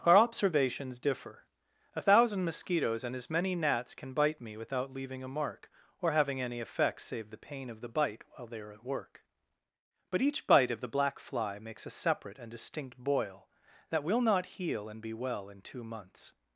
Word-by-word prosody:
Our 175 +2 +10
observations 150 - +3
differ. 135 +1 -3 0.5
A - - -2
thousand 205 -1 +7
mosquitoes 165 -8 +1
and 125 +1 -3
as 125 -1 -4
many 175 +4 +1
gnats 145 -8 +1
can 130 0 -10
bite 150 0 +3
me 110 -2 -9
without 130 +4 -3
leaving 130 -1 -7
a 130 - -7
mark, 145 +2 -4 0.3
or 170 -2 +3
having 140 -4 +2
any 120 -1 -3
effect 105 -5 0
save 110 -2 -4
the 110 - -12
pain 135 0 -9
of 110 -1 -11
the 120 - -7
bite 120 -4 0
while 120 - -12
they 115 -1 -8
are 105 0 -11
at 105 +2 -21
work. 135 +2 -6 0.9
But 185 +6 +1
each 290 +1 +1
bite 125 -3 +8
of 115 - -4
the 125 - -4
black 140 +3 0
fly 110 -6 -3
makes 110 +1 -9
a - - -6
separate 100 +5 0
and 120 -2 -11
distinct 125 +3 -3
boil, 115 -8 -1 0.4
that 160 -2 +1
will 210 +10 +2
not 200 -6 +2
heal 110 - -3
and 110 +1 -11
be 110 0 -6
well 115 -4 -4
in 100 -1 -16
two 125 +4 -6
months. 110 -5 -10
130 Hz, 200 wpm, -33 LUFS, 115-155 Hz, 0.9 s, Our